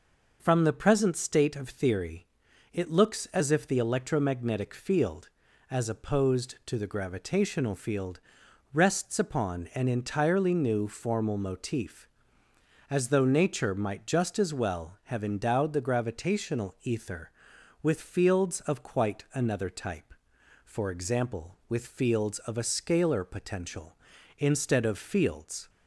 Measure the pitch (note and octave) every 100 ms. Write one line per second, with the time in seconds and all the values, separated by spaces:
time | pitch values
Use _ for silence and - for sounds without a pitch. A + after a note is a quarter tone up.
0 | _ _ _ _ - E3 D#3+ C3 G3 A3
1 | G#3+ D#3+ - D#3+ D3 C#3+ C3 - C3+ G2+
2 | E2+ E2+ _ _ _ _ _ E3+ F3 E3
3 | G#3 - - - C#3 D3 - B2+ A2+ B2+
4 | B2+ D3+ C#3 C3 A#2 G#2+ G2 - - F#3+
5 | G#2 D#2+ - _ _ _ _ C3 A2+ G#2+
6 | - C#3+ C3+ B2+ B2 - - A#2+ G#2 G#2
7 | F#2 F#2 - F#3 G3 - A#2+ F#2+ - G2+
8 | F#2 F2+ _ _ - _ _ D3 F#3+ -
9 | - - - D3 G2 F2 E2+ C3 B2+ B2
10 | B2+ D3+ D#3 F#3+ F#3 F3 C3 G#2+ G#2 -
11 | A#2 A2+ G#2+ G2+ G2 F#2 - D3 G2 -
12 | - _ _ _ _ _ _ _ _ C#3
13 | B2 C#3+ C3 C#3+ F#3+ - A2 F#2+ G#2 G2+
14 | - D#3+ F3+ - F#3 C#3+ G#2+ F2 D#2+ F#2
15 | - A#2+ G#2 G2+ A#2 B2 D#3 D3 B2+ B2
16 | A2+ - E3+ G#3 - C3+ F#2+ _ B2+ A2+
17 | - E2+ D2 _ - - - _ D3+ D#3
18 | - - F3+ F#3 F#3+ - - C#3+ - -
19 | A2 G2+ - C3+ A#2+ G2+ F#2+ - G2 D#2+
20 | _ - _ _ _ - _ - G2 F2
21 | F2 A#2+ B2+ F2+ E2 - _ A#2 - -
22 | B2 A2+ G#2+ G2+ - A2+ A2+ - - E3+
23 | F3+ A2 F2+ G2+ - G2 E2+ - D#2 _
24 | _ - - - C#3+ D3 - C3 A2+ G2
25 | - G3+ B2 D2 - - - _